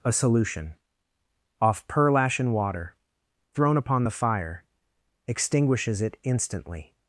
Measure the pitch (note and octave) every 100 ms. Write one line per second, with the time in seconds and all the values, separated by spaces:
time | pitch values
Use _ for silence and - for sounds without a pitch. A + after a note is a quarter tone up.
0 | A#2+ - B2+ A#2 G#2+ - D#2 - _ _
1 | _ _ _ _ _ _ A2 G#2 - D3+
2 | D3 C#3 C3 - B2+ A2 G2+ F2+ E2+ _
3 | _ _ _ _ _ - D3 D3+ B2 B2+
4 | A#2+ - A#2 G#2+ E2 E2+ _ _ _ _
5 | _ _ - A#2+ - D3 C#3+ B2+ - G2+
6 | A2 - C3 B2 - F#2+ D#2 E2 - _